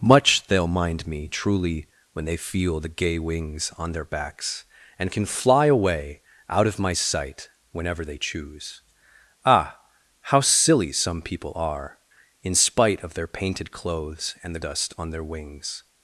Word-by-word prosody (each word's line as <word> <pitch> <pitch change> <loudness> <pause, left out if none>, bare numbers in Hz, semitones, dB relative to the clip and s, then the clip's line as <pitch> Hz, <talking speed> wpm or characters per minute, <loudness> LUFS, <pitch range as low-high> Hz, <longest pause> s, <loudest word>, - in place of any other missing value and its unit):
Much 135 +5 +8
they'll 95 -4 +3
mind 85 -2 -2
me, 75 -1 -8
truly, 90 -5 -2 0.3
when 80 - -7
they 80 +1 -3
feel 90 -1 -2
the 80 +1 -8
gay 85 0 -2
wings 80 -1 -4
on 85 0 -6
their 80 -1 -6
backs, - - -6 0.3
and 90 0 -3
can 105 +1 -2
fly 130 +8 +5
away 85 - +1 0.3
out 105 - +3
of 110 -3 -1
my 95 -2 0
sight 85 - -2 0.2
whenever 85 0 -5
they 75 -2 -11
choose! 75 0 -8 0.6
Ah! - - +5 0.5
how 140 - +5
silly 135 - +6
some 85 +4 0
people - - -9
are, 75 -3 -6 0.4
in 95 -1 -4
spite - - +5
of - - -11
their 85 - -6
painted 95 +2 -6
clothes 80 -2 -6
and 85 -2 -9
the - - -7
dust - - -3
on 80 -1 -8
their 80 0 -8
wings!" 75 -3 -10
85 Hz, 160 wpm, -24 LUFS, 80-95 Hz, 0.6 s, Much